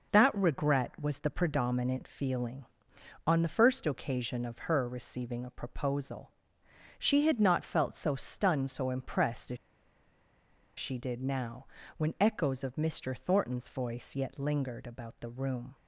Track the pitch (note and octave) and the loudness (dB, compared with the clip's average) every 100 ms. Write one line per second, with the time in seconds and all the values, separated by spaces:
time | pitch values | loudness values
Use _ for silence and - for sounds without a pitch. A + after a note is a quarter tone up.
0 | _ G3+ B3+ G3 F#3+ C3+ D3+ C3+ B2 - | _ 6 6 4 0 2 2 2 0 -4
1 | D3 C#3+ - - E3+ C#3 B2 B2 B2 C3 | -4 -2 -4 0 0 2 2 2 0 -2
2 | - - C3+ B2+ A#2+ C3 B2+ _ _ - | -6 -4 -2 -2 -4 -8 -16 _ _ -20
3 | - - - E3 E3 - A#3+ - D#3 C3 | -20 -6 2 2 2 6 4 4 -4 -4
4 | - B2+ A#2+ B2 A#2+ A2+ - D3+ B2 B2 | -2 -2 -2 -4 -6 -8 -2 0 0 -6
5 | - B2 B2 A#2+ B2 - B2 - C#3 C#3+ | -8 -8 -6 -6 -8 -8 -8 -2 -2 -2
6 | C3+ G#2+ - _ _ _ _ - - - | -4 -10 -12 _ _ _ _ -20 -20 -4
7 | - C#4+ D4+ A#3 G#3 F3 - E3+ C#3+ - | 2 4 4 4 4 4 2 0 0 0
8 | D#3+ C#3 - - G3 D3 C3+ - C3 B2+ | -2 0 -4 2 2 2 0 -2 -2 -2
9 | - - C3+ A2+ - B2 _ _ _ _ | -2 0 0 0 -6 -8 _ _ _ _
10 | _ _ _ _ _ _ _ - - B2+ | _ _ _ _ _ _ _ -10 -6 -4
11 | C3 A#2+ C3 C3+ A#2+ A#2 - - - - | -4 -2 -2 -2 -2 -8 -16 -20 -20 -2
12 | D#3 - G#3+ - C#3+ C3 C3 - D#3 - | -2 2 2 4 0 0 -4 -2 -2 -2
13 | - A#2+ - G3 - B2 - - B2 A#2 | -4 -6 2 2 2 -6 -6 -6 -4 -4
14 | - C#3 C3 - C#3+ D3 B2+ A#2 B2+ B2 | -6 -4 -4 -4 -2 0 -2 -6 -10 -10
15 | A#2 - A#2+ A#2+ C3+ B2+ B2+ - | -12 -10 -10 -4 -4 -4 -8 -16